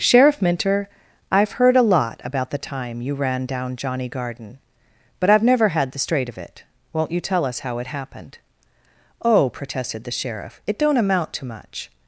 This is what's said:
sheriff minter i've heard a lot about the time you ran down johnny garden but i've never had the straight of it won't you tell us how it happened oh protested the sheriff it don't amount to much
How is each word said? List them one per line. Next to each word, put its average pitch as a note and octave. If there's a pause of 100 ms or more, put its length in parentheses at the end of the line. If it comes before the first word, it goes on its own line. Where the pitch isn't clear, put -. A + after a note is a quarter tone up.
sheriff C#4
minter G3 (420)
i've G3+
heard B3
a B3
lot D#3
about C3
the C#3+
time B2
you C3+
ran C3
down B2+
johnny B2+
garden A#2+ (640)
but F#3
i've G#3
never A#3
had D3
the C#3
straight C3+
of A2+
it - (280)
won't D#3
you E3+
tell F3
us B2+
how B2
it B2
happened B2 (840)
oh F3+
protested -
the A#2+
sheriff -
it -
don't D4+
amount G3
to -
much - (160)